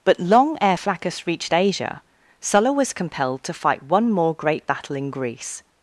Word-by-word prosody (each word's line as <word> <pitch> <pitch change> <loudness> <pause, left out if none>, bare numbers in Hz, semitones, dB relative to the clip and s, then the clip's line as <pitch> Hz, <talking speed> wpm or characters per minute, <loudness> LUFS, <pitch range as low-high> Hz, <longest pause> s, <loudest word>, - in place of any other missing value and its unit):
But 190 - +4
long 245 - +5
ere 190 -4 +4
Flaccus 180 -1 -4
reached 165 -1 -3
Asia, 185 +2 +1 0.4
Sulla 210 +6 +3
was 275 -2 0
compelled 135 -7 -4
to 175 - -6
fight - - -1
one 195 +10 +2
more 165 -3 +2
great 155 -1 -2
battle 140 +1 -4
in 140 0 -5
Greece. 130 -4 -8
175 Hz, 175 wpm, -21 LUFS, 150-205 Hz, 0.4 s, long